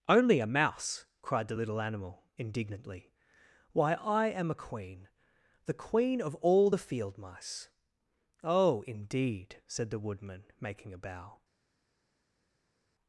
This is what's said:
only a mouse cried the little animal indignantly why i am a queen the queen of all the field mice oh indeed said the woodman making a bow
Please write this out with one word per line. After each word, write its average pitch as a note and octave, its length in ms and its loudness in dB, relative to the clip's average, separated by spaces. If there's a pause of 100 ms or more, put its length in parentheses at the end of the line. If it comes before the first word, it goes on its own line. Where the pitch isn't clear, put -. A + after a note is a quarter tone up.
only A3 300 8
a A2 80 0
mouse - 580 0 (160)
cried A2+ 260 0
the A2+ 80 -4
little A2 280 -2
animal G#2 560 -8
indignantly G#2 720 -8 (640)
why D#3+ 220 2
i G#3 320 0
am F3 220 -2
a D#3 60 -2
queen F#2+ 540 -12 (560)
the D#3 80 -4
queen B3 480 0
of D3+ 140 -4
all G3 340 6
the G3 100 2
field G#2+ 400 -6
mice - 520 -14 (760)
oh E3+ 380 4
indeed A2 880 -4
said A2+ 240 -6
the A2 80 -4
woodman G2+ 600 -8
making G#2 340 -10
a F2+ 40 -14
bow F#2 420 -12 (1700)